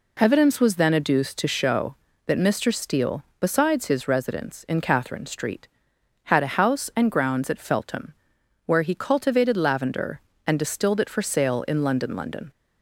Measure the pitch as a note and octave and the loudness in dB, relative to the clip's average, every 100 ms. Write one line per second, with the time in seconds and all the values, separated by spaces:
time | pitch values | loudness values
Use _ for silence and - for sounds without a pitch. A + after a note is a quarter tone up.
0 | _ - A3 C#4+ D4 - A#3+ F3 D#3+ D#3+ | _ 2 4 6 4 4 0 4 2 2
1 | D3 C3+ C3+ - D3+ - C3+ A#2 - - | 2 0 0 -4 -4 -2 0 0 -4 -10
2 | _ _ - D#3 F#3 G#3 A#3+ - - C#3+ | _ _ -4 2 2 2 -2 -2 -2 -2
3 | A#2+ D3+ - _ F3+ - D#4 D4+ - C3+ | 0 -4 -10 _ -2 2 2 0 0 -2
4 | - C3 - - - - - E3 - C3 | 2 0 -2 -8 -10 -14 -4 -4 2 0
5 | B2 - - - A#2 - - _ _ _ | 0 -12 -10 -8 -6 -8 -16 _ _ _
6 | _ _ - D#3+ C#3 - G#3 C4+ - - | _ _ 2 2 2 2 2 0 -4 0
7 | A#3 D#3 C3 C3 C3 - - A#2+ - - | 0 2 0 -2 -2 -6 -2 -2 -2 -10
8 | - _ _ _ _ _ - E3 D#3+ F3+ | -12 _ _ _ _ _ 0 0 0 -4
9 | - C#4 C#4 B3 B3 G3+ D#3 C3+ C3 - | 0 0 2 2 2 2 2 0 -2 -4
10 | - D3+ _ _ - D3+ D3+ - G3+ G#3 | -6 -8 _ _ -2 0 -2 0 0 0
11 | - - - - C3+ B2 - D3+ C#3+ C3 | -2 -4 -2 0 0 0 -2 0 0 0
12 | B2 F#2 D#2 - C#3 _ _ _ | -2 -6 -8 -10 -14 _ _ _